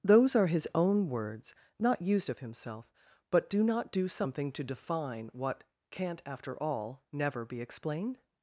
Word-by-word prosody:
Those 230 +6 +9
are 205 -5 +7
his 165 -2 +1
own 190 +3 +4
words, 110 -2 -5 0.3
not 240 -2 +3
used 195 -2 +2
of 125 - -4
himself; 115 -2 -10 0.4
but 175 -2 +4
do 205 +1 +4
not 230 +1 +2
do 185 -1 +1
something 140 -5 -2
to 145 - -5
define 135 -4 -4
what 130 +1 -4 0.3
can't, 175 -2 -4
after 135 -1 -8
all, 135 -4 -3
never 145 -5 -2
be 120 +1 -8
explained? 160 - -4
150 Hz, 165 wpm, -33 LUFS, 125-190 Hz, 0.4 s, Those